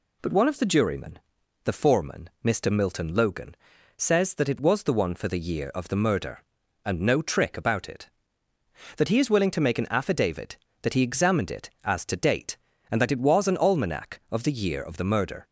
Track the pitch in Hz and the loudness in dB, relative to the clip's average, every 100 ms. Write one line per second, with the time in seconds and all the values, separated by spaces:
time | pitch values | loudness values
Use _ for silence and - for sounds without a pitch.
0 | _ _ - 269 285 294 208 156 98 69 | _ _ 0 2 2 2 2 4 2 -2
1 | - - _ _ _ _ - - 151 113 | -10 -16 _ _ _ _ -4 2 4 4
2 | 73 - 87 _ 117 110 - 104 98 - | 0 -12 -16 _ -2 0 0 2 0 -2
3 | 82 92 113 - - - _ _ _ - | -2 0 0 -2 -14 -18 _ _ _ -8
4 | - 170 185 - 143 127 143 208 - 113 | 0 2 0 -2 -2 0 2 2 2 0
5 | 92 87 95 90 82 80 69 - 85 98 | 0 -2 -4 -4 -4 -4 -4 -8 -4 0
6 | 110 98 67 60 _ _ _ _ 107 87 | 2 0 -4 -12 _ _ _ _ -6 -2
7 | 101 135 160 - - - - 104 - - | 0 0 0 -2 -2 -2 -2 -2 -6 -16
8 | - _ _ _ _ _ _ _ - - | -20 _ _ _ _ _ _ _ -20 -2
9 | 147 226 285 208 196 - 135 117 117 120 | 2 2 4 4 4 2 2 2 0 -2
10 | - 156 98 80 53 - _ _ - 127 | 0 0 0 -2 -12 -16 _ _ -2 0
11 | 123 - 175 180 90 50 - _ 107 90 | 0 2 2 2 -2 -8 -12 _ -2 -2
12 | - 92 151 87 - - _ _ _ 117 | -2 0 0 0 -4 -12 _ _ _ 0
13 | 120 135 135 180 196 185 190 180 95 76 | 0 2 4 4 2 2 2 2 0 -4
14 | - - _ 113 151 127 95 69 - 85 | -10 -20 _ -2 -2 -2 -2 -2 -6 -4
15 | 92 107 90 - - | 0 0 -2 -6 -14